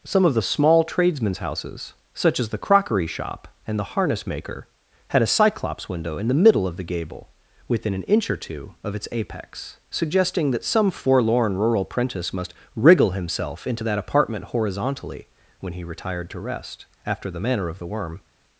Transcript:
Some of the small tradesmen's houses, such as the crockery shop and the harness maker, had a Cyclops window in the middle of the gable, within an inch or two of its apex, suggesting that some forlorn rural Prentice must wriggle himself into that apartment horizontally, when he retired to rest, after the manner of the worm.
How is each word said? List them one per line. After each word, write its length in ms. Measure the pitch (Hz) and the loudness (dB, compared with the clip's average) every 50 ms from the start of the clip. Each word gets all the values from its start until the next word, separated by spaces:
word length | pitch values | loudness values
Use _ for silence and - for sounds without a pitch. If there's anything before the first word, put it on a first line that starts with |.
| _ | _
Some 220 | - - 190 190 | 2 2 4 4
of 80 | 165 120 | 6 4
the 80 | 113 | 2
small 420 | - - - - 147 156 165 165 160 | 0 0 0 2 6 6 6 6 4
tradesmen's 540 | 160 - - 175 180 160 139 117 101 92 | 2 0 2 2 2 2 2 0 0 0
houses, 560 | - 98 76 76 - - - 52 - - - - _ _ _ _ | -2 -4 -4 -4 -4 -8 -10 -10 -12 -14 -16 -18 _ _ _ _
such 240 | - - 170 - - | 2 2 2 2 2
as 100 | 120 107 | -2 -2
the 80 | - | -4
crockery 480 | 107 - - 101 98 98 - 113 98 85 | -6 -2 0 0 0 2 2 0 0 0
shop 420 | 80 - - 73 - - - - - _ _ _ | -2 -4 -8 -8 -8 -8 -10 -14 -20 _ _ _
and 100 | - 107 | -4 -4
the 160 | 104 98 - - | -4 -4 -2 -2
harness 320 | 196 190 160 117 101 - | -2 0 0 0 -2 -2
maker, 420 | 110 - - - - - - - _ _ _ _ _ _ _ _ _ | -6 -6 -6 -6 -8 -10 -10 -12 _ _ _ _ _ _ _ _ _
had 120 | - 127 | 2 2
a 60 | 117 | 4
Cyclops 600 | 110 - - 214 214 - - - 80 78 - - | 4 4 4 2 2 2 -2 -6 -6 -6 -8 -8
window 300 | - 92 85 80 82 78 | -6 -6 -4 -4 -4 -4
in 100 | 78 107 | -2 0
the 60 | 117 131 | 0 2
middle 320 | 151 190 220 170 110 92 | 6 6 6 6 6 0
of 100 | 90 87 | 0 -4
the 80 | 90 90 | -6 -6
gable, 460 | 87 90 85 82 71 64 - - - _ _ _ _ _ _ - | -4 -4 -4 -4 -6 -10 -14 -14 -18 _ _ _ _ _ _ -2
within 260 | - 120 110 - 107 98 | -2 -2 0 0 -2 -2
an 100 | 95 - | -2 0
inch 260 | - 196 226 - - | 2 2 2 2 -2
or 80 | 101 | -6
two 380 | 85 - - 78 73 67 - - _ | -6 -6 -8 -8 -8 -8 -12 -14 _
of 140 | - 101 98 | -8 -6 -6
its 140 | 104 - - | -6 -8 -6
apex, 680 | - 117 107 - - - - _ - - - - - _ _ _ | -4 -6 -4 -6 -8 -14 -14 _ -16 -16 -16 -16 -18 _ _ _
suggesting 600 | - - 165 151 160 190 185 - - 175 156 139 | -4 -4 -4 0 2 2 0 2 0 0 2 2
that 120 | 123 - - | 0 0 -2
some 260 | - - 226 208 196 | 0 2 2 2 2
forlorn 680 | - - - 135 131 131 117 110 117 123 117 107 95 | 0 0 2 4 4 6 6 4 4 4 2 2 2
rural 260 | 92 107 117 117 101 95 | 2 2 2 2 2 0
Prentice 480 | - - 123 120 120 - 92 85 - | -2 -2 -2 -2 0 -2 -4 -6 -4
must 220 | - 92 - - - - - _ _ | -4 -4 -4 -6 -10 -20 -20 _ _
wriggle 340 | 110 113 151 180 151 123 95 | 6 8 8 8 8 6 2
himself 580 | 90 98 87 85 - - 90 73 71 - - | 2 -2 -4 -4 -4 -4 -4 -6 -6 -6 -4
into 160 | 127 120 - | -6 -4 -2
that 160 | 110 113 104 | -2 -2 -2
apartment 480 | 104 - - - 147 139 - 113 95 - | -2 -2 0 2 2 2 2 -2 -8 -6
horizontally, 840 | - - 120 110 104 92 101 104 131 139 - - 80 73 - - _ _ _ _ _ _ _ | -4 -2 -2 0 0 -2 -2 -2 -4 -4 -4 -8 -10 -10 -10 -12 _ _ _ _ _ _ _
when 120 | - 92 85 | -8 -8 -6
he 100 | 87 87 | -6 -8
retired 460 | 85 82 - - 92 90 87 85 87 | -8 -8 -8 -6 -6 -6 -6 -6 -8
to 100 | - 90 | -8 -8
rest, 460 | 95 120 123 - - - - - - _ _ _ _ | -6 -6 -8 -8 -8 -12 -16 -18 -20 _ _ _ _
after 280 | 120 127 - - 98 | -6 -6 -4 -4 -8
the 80 | 85 85 | -6 -4
manner 280 | 95 120 127 107 92 | -2 -2 0 0 -2
of 120 | 85 82 90 | -4 -6 -6
the 80 | 87 | -8
worm. 320 | 85 101 110 92 82 80 - _ _ _ _ _ _ _ | -6 -6 -6 -6 -6 -8 -10 _ _ _ _ _ _ _